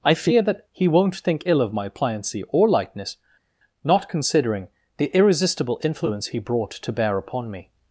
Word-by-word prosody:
I 155 Hz, -, +6 dB
fear 230 Hz, +8 st, +3 dB
that 210 Hz, -2 st, -2 dB
he 185 Hz, -, +1 dB
won't 180 Hz, +3 st, +4 dB
think 175 Hz, -5 st, -2 dB
ill 170 Hz, -6 st, +3 dB
of 110 Hz, -4 st, -1 dB
my 100 Hz, -2 st, -4 dB
pliancy 110 Hz, -6 st, -4 dB
or -, -, +5 dB
lightness, -, -, -2 dB, 0.7 s
not 190 Hz, +6 st, +3 dB
considering 130 Hz, -, 0 dB, 0.3 s
the 145 Hz, -, -1 dB
irresistible 185 Hz, -9 st, +3 dB
influence 110 Hz, -9 st, -3 dB
he 120 Hz, -, -5 dB
brought 115 Hz, -1 st, -3 dB
to 120 Hz, -, -8 dB
bear 110 Hz, -4 st, 0 dB
upon 120 Hz, +4 st, -7 dB
me." 95 Hz, -4 st, -14 dB
140 Hz, 175 wpm, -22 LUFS, 110-175 Hz, 0.7 s, I